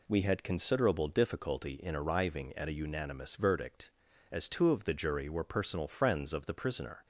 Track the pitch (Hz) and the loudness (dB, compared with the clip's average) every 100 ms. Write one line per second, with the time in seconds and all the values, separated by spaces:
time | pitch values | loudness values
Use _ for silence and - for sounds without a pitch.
0 | - 104 95 95 - 87 - 131 117 80 | 2 2 4 0 0 -2 2 4 4 4
1 | 76 - - 82 - 69 71 69 90 76 | 2 4 2 0 -2 -2 -4 -6 -4 -2
2 | 76 85 92 80 67 - 76 76 76 76 | 0 0 0 -2 -8 -6 -6 -4 -4 -4
3 | 73 67 - - 101 82 64 _ - _ | -6 -6 -8 0 2 2 -4 _ -18 _
4 | _ _ _ - - - 170 120 - 76 | _ _ _ -4 -2 4 4 4 0 0
5 | 78 71 71 80 78 110 - 87 73 - | 0 -2 -2 -4 -2 -2 -2 -4 -4 0
6 | 131 80 71 76 - 82 131 - 65 - | 2 2 -2 -4 -6 -6 -4 -4 -8 -10